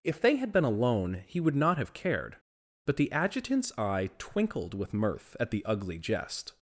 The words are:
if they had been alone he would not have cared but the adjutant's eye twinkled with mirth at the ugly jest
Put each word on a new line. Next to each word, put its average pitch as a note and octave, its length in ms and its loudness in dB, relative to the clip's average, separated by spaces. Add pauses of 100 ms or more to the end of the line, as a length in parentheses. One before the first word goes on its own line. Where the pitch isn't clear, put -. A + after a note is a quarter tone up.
if E3 160 -2
they C#4 180 6
had B3+ 140 -4
been F#3 120 4
alone G#2 640 2
he F3 120 -4
would D#3+ 160 2
not D#3 220 4
have B2+ 160 -4
cared F2 440 -4 (480)
but C#3+ 120 0
the D3 140 2
adjutant's B3 680 0
eye G2 400 0
twinkled C3+ 560 -2
with G2 200 -4
mirth G#2 460 -2
at A#2+ 100 0
the G#2 140 -2
ugly F#2+ 340 -2
jest - 560 -4 (180)